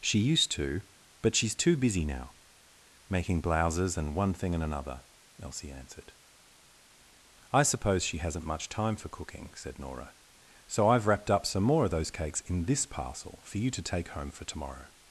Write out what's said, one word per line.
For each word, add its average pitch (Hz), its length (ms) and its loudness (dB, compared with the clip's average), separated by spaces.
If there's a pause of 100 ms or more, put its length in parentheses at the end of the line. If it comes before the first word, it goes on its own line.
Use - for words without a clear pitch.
'She - 180 2
used 139 320 4
to, 73 300 -2 (400)
but 113 140 2
she's 110 200 0
too 170 220 4
busy 110 260 2
now, 65 300 -4 (760)
making 87 320 2
blouses 85 560 2
and 76 180 -2
one 98 180 2
thing 90 220 -2
and 80 80 0
another,' 71 400 -6 (380)
Elsie 69 300 -12
answered. - 420 -16 (1400)
'I 135 100 6
suppose 98 400 2
she - 140 -4
hasn't 80 280 -4
much 80 220 -4
time 110 280 -2
for 82 140 -12
cooking,' - 440 -12
said 67 240 -12
Nora, 65 380 -10 (500)
'so 104 220 4
I've 117 180 6
wrapped 104 240 4
up 101 160 4
some 95 180 2
more 139 220 6
of 85 60 2
those 80 180 0
cakes - 320 -4
in 90 240 -2
this 135 220 0
parcel - 560 -10
for - 160 -6
you 120 100 0
to 123 120 -6
take 87 260 -2
home 73 240 -8
for - 140 -14
tomorrow. 67 420 -10 (240)